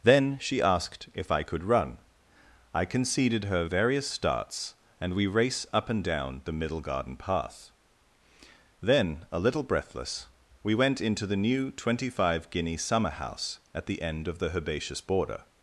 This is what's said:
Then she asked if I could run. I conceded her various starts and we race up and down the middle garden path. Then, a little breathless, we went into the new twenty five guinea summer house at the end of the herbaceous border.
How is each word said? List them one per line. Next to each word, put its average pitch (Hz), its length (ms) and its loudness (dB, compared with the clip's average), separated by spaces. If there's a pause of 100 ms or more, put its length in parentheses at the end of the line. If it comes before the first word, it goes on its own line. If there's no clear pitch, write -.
Then 139 360 8
she 131 220 -2
asked - 520 0
if - 180 -6
I 76 120 2
could 80 200 -4
run. 90 340 0 (760)
I 87 120 2
conceded 120 600 0
her 92 200 2
various 117 460 0
starts - 680 -4 (260)
and 90 120 -2
we 101 140 2
race 113 460 0
up 104 160 0
and 107 140 -2
down 71 420 -4
the 82 80 -4
middle 80 280 -4
garden 67 360 -6
path. - 540 -4 (1080)
Then, 92 520 2
a 85 60 0
little 131 240 2
breathless, - 640 -4 (360)
we 107 120 2
went 131 260 2
into 107 260 0
the 98 100 0
new 127 340 2
twenty 120 380 -2
five 85 420 0
guinea 82 260 -2
summer 110 320 0
house - 500 -8 (140)
at - 140 -6
the 101 140 -4
end 80 260 -4
of 82 120 -4
the 85 160 -2
herbaceous 76 460 -4
border. 87 420 -2 (200)